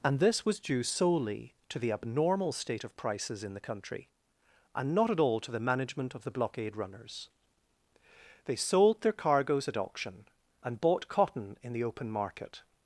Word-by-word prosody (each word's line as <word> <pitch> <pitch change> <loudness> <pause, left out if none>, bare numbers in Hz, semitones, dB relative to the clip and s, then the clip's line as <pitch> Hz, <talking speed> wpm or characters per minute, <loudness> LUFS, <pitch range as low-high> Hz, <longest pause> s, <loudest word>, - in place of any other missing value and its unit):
And 140 -1 +3
this 220 +3 +5
was 215 -1 +1
due 140 -12 -1
solely 125 - +1 0.2
to - - -5
the 120 -1 -1
abnormal 155 - +1
state 115 -4 -4
of - - -13
prices 110 -1 -4
in 100 -2 -8
the 100 - -10
country, 100 -3 -9 0.7
and 140 +6 -1
not 225 +1 +5
at 215 - 0
all 115 -7 +4
to - - -9
the 115 - -3
management 130 +2 -1
of - - -12
the - - -6
blockade 115 -3 -3
runners. 100 -3 -9 1.2
They - - -2
sold 205 +4 +6
their 220 - +4
cargoes 140 - +2
at - - -3
auction, - - -6 0.4
and 120 -3 -6
bought 170 +2 +3
cotton 130 - 0
in 120 -1 -9
the 120 0 -2
open 115 0 -5
market. 105 -4 -6
125 Hz, 175 wpm, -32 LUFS, 110-165 Hz, 1.2 s, sold